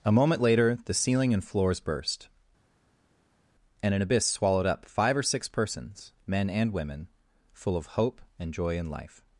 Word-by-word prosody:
A 105 - +2
moment 140 +7 +5
later 115 0 +5
the - - -3
ceiling 130 -1 +3
and 95 -3 0
floors 95 -3 0
burst, - - -4 1.5
and 105 -1 +2
an 100 - +1
abyss 100 - +3
swallowed 95 -1 +2
up 95 - -1
five 130 +2 +1
or 140 - +1
six 135 -2 0
persons, 105 -1 -5
men 95 +1 0
and 110 +3 0
women, 75 -2 -7 0.4
full 95 -3 -3
of 85 +1 -10
hope 115 +3 0 0.2
and 80 -2 -7
joy 85 +1 -2
in 85 -3 -6
life. 70 - -13
100 Hz, 170 wpm, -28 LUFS, 90-120 Hz, 1.5 s, moment